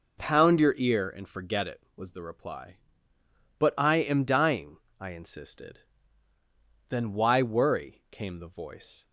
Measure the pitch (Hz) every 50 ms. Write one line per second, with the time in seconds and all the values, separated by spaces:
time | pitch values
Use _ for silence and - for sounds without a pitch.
0 | _ _ _ - - - 151 151 160 170 170 156 151 147 135 - 127 123 117 104
1 | 95 95 - 98 101 - - 95 92 90 107 101 98 85 - - _ _ _ -
2 | 92 90 _ 92 85 82 82 _ _ 92 78 65 64 - - _ _ _ _ _
3 | _ _ _ _ _ _ _ _ _ _ _ _ 151 147 - - 143 151 156 165
4 | 131 123 143 139 135 120 131 135 156 160 139 95 73 73 76 - _ _ _ _
5 | 95 95 87 85 87 - - - 71 - - - - - - - _ _ _ _
6 | _ _ _ _ _ _ _ _ _ _ _ _ _ _ _ _ _ _ 131 123
7 | 117 110 98 104 110 117 123 131 131 117 107 117 131 151 127 85 73 67 - _
8 | _ _ - - 107 95 90 85 85 80 _ - 82 73 - - - - - -
9 | _ _